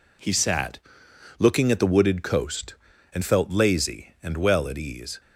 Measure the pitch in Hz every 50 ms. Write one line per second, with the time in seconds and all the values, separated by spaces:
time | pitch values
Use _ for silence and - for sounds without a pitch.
0 | _ _ _ _ - 107 92 - - 117 87 76 67 - - - _ - - -
1 | - - - - - - - _ 110 117 - - 135 123 117 95 101 95 90 98
2 | 98 95 92 90 - - - 78 67 69 - - - - - _ _ _ _ _
3 | _ _ - 90 92 - 107 95 90 - 90 104 110 104 95 80 - - 55 52
4 | - - _ _ - 85 82 82 90 101 98 85 71 69 65 65 78 71 62 60
5 | 60 - - - _ _ _